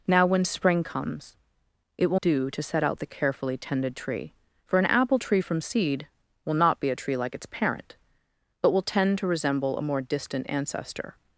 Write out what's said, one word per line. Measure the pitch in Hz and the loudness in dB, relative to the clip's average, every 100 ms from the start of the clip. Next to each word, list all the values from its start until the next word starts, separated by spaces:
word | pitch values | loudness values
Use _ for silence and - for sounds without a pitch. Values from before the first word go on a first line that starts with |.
| - | 6
Now | 185 | 6
when | 180 185 | 6 4
spring | 180 - 185 175 | 0 2 2 2
comes | 165 135 147 147 - _ _ _ _ _ _ - | 0 -4 -6 -8 -12 _ _ _ _ _ _ -2
it | 180 | 0
will | 185 | 2
do | 180 139 131 | 2 2 0
to | 139 | -4
set | 151 160 | -4 0
out | 151 151 | 0 -2
the | 147 | -8
carefully | - 139 135 135 131 | -2 -2 0 -6 -6
tended | - 135 131 127 | -4 -2 -2 -4
tree, | - 110 - _ _ _ | -6 -6 -6 _ _ _
for | _ 185 | _ 2
an | 185 | 4
apple | - 254 262 | 2 2 0
tree | - 196 | 2 0
from | - 160 | 0 -4
seed | - 233 160 139 147 _ _ _ | -2 -2 0 -2 -8 _ _ _
will | - | -4
not | 156 170 - | 2 2 2
be | 139 | -2
a | 127 | -2
tree | - 127 | -4 -2
like | 123 | -4
its | 117 - | -8 -14
parent, | - 185 - - - _ _ _ _ _ _ | -2 -2 -2 -10 -20 _ _ _ _ _ _
but | 170 | 2
will | 185 | 2
tend | - 202 190 196 | 0 0 2 0
to | 185 | 0
resemble | 165 147 139 135 - | 0 0 0 -2 -2
a | |
more | 147 139 | -2 -2
distant | 127 143 - 135 - | -2 -6 -4 -6 -4
ancestor. | 143 143 - - - - - _ | -4 -4 -8 -8 -10 -12 -14 _